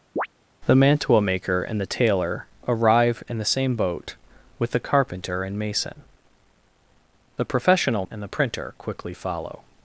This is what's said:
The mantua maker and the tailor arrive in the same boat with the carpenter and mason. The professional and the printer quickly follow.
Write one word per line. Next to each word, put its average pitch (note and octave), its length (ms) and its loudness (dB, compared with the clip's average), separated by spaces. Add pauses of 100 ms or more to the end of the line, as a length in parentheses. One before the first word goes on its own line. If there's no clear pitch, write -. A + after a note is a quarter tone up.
(640)
The C3 120 6
mantua C3+ 440 4
maker F#2 400 0
and G#2 200 -4
the G2 40 -2
tailor F#2+ 640 0 (220)
arrive A#2 580 4
in A#2 100 -6
the A2 80 -4
same C3+ 300 0
boat F#2+ 380 -2 (460)
with A#2+ 120 -2
the B2 80 0
carpenter F#2+ 640 0
and G2 160 -4
mason. - 440 -6 (1300)
The B2 80 0
professional B2 640 2
and G#2 120 -10
the G2+ 80 -10
printer G#2+ 480 -4
quickly - 360 -8
follow. E2+ 520 -8 (200)